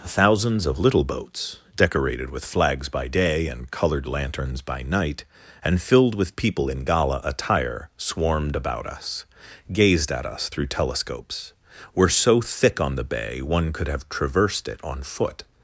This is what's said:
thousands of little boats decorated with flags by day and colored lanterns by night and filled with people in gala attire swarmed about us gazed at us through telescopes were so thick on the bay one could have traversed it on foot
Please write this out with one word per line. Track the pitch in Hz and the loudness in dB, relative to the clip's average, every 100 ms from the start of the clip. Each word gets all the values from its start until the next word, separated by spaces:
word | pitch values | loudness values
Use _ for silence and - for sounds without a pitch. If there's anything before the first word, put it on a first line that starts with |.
thousands | - - 98 107 117 110 | -2 4 4 4 2 0
of | 80 65 | 0 2
little | 127 98 | 4 4
boats | 67 64 - - - - _ | 2 -4 -10 -10 -10 -12 _
decorated | - 90 78 65 62 65 | 2 2 4 0 -4 -8
with | 65 | -8
flags | - - 78 67 67 | -4 2 2 2 -6
by | 65 65 | -6 -2
day | 92 87 78 80 | 0 2 0 -2
and | 62 64 | -6 -12
colored | - 82 73 60 | -2 0 0 -2
lanterns | 71 69 - 67 64 | -4 -4 -4 -6 -6
by | - 65 | -8 -8
night | 64 95 78 71 - _ - - | -2 0 0 -4 -14 _ -20 -6
and | - 90 | 0 0
filled | - 127 127 | 6 6 6
with | 101 90 | 2 -4
people | - 113 82 67 | -2 -2 0 -2
in | 65 | -2
gala | 65 82 69 67 | 0 0 0 -2
attire | 71 67 - 92 60 58 - - | -4 -8 0 0 0 -6 -12 -8
swarmed | - - 80 78 73 | -6 0 0 0 0
about | 69 64 57 | -2 -4 -6
us | 50 - - - - _ - - - | -8 -12 -10 -12 -14 _ -20 -20 -4
gazed | 95 101 87 71 | 4 6 6 2
at | 65 | -4
us | 62 - - | -6 -8 -6
through | - 71 | -4 -4
telescopes | - 67 - - 62 - - - _ _ - - | -2 -2 -2 -6 -8 -8 -12 -12 _ _ -20 -6
were | - 90 | 4 6
so | - - 117 | 6 4 4
thick | 117 - 123 - | 2 2 2 2
on | 73 65 | -2 -2
the | |
bay | 64 60 55 64 | -4 -6 -6 -8
one | 67 85 82 | 0 0 0
could | 76 - | -2 -4
have | 71 - | -4 -8
traversed | - 69 69 101 - - | -4 0 2 2 0 -6
it | - | -8
on | 76 67 | -8 -8
foot | 67 - 117 - - _ | -10 -4 -4 -4 -20 _